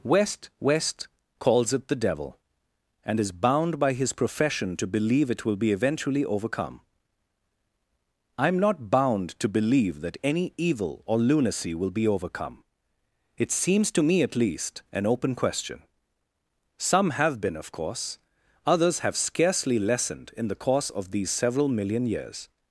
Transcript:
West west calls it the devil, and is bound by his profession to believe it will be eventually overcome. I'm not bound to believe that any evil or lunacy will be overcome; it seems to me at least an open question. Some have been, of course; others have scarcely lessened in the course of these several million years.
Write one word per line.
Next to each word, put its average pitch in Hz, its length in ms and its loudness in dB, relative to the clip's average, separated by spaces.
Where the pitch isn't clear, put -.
West 185 460 2
west 147 480 0
calls 120 360 4
it 131 140 -2
the 147 80 0
devil, 80 440 -2
and 110 140 0
is 101 120 0
bound 143 460 2
by 143 160 2
his 127 200 -2
profession 117 640 0
to 107 100 -4
believe 110 420 2
it 113 160 -4
will 110 100 2
be 107 160 2
eventually 135 540 0
overcome. 95 560 -4
I'm 165 220 0
not 180 320 -2
bound 113 500 0
to - 80 -2
believe 107 540 0
that 85 220 -6
any 165 340 -2
evil 107 480 -2
or 113 140 2
lunacy 117 560 2
will 92 160 -2
be 110 160 0
overcome; 87 560 -4
it 117 140 0
seems 196 400 2
to 170 120 2
me 170 200 4
at 113 120 -2
least 110 460 -2
an 98 140 -2
open 127 300 0
question. - 480 -4
Some 185 320 2
have 143 280 0
been, 92 180 -2
of 78 140 -12
course; 82 460 -6
others 170 400 2
have - 240 -2
scarcely 156 480 2
lessened 101 580 -2
in 113 120 -4
the 95 120 -4
course 135 300 0
of 92 220 -8
these 98 180 -2
several 123 380 0
million 113 400 0
years. 71 420 -6